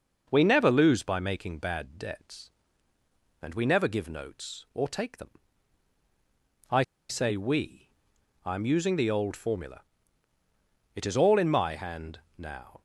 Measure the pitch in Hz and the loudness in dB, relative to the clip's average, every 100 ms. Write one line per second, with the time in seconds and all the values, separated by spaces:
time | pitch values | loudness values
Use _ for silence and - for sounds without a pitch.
0 | _ _ _ 139 175 277 196 127 160 113 | _ _ _ 4 6 6 6 6 6 4
1 | - 92 95 95 92 80 87 82 69 78 | 0 -4 -2 -4 -6 -6 -4 -6 -8 -10
2 | 104 - _ - - _ _ _ _ _ | -10 -10 _ -20 -20 _ _ _ _ _
3 | _ _ _ _ 78 82 120 185 165 107 | _ _ _ _ -10 -4 2 2 2 -2
4 | 82 78 65 - - - - - 139 - | -6 -10 -12 -14 -16 -16 -12 -6 -6 -4
5 | 240 - - _ _ _ _ _ _ _ | -8 -10 -20 _ _ _ _ _ _ _
6 | _ _ _ _ _ _ _ 127 135 _ | _ _ _ _ _ _ _ 0 0 _
7 | - - 120 101 107 151 98 - _ _ | -12 -4 -2 -2 0 -2 -2 -12 _ _
8 | _ _ _ _ 92 92 110 165 180 180 | _ _ _ _ -6 -4 0 0 0 0
9 | 110 107 101 - 113 104 69 64 _ _ | 0 0 -2 -4 -4 -4 -6 -16 _ _
10 | _ _ _ _ _ _ _ _ _ - | _ _ _ _ _ _ _ _ _ -8
11 | 104 101 185 208 170 143 85 76 90 82 | -4 2 4 4 2 2 0 -4 -8 -8
12 | 80 82 _ - 80 67 64 - | -10 -14 _ -14 -12 -12 -16 -20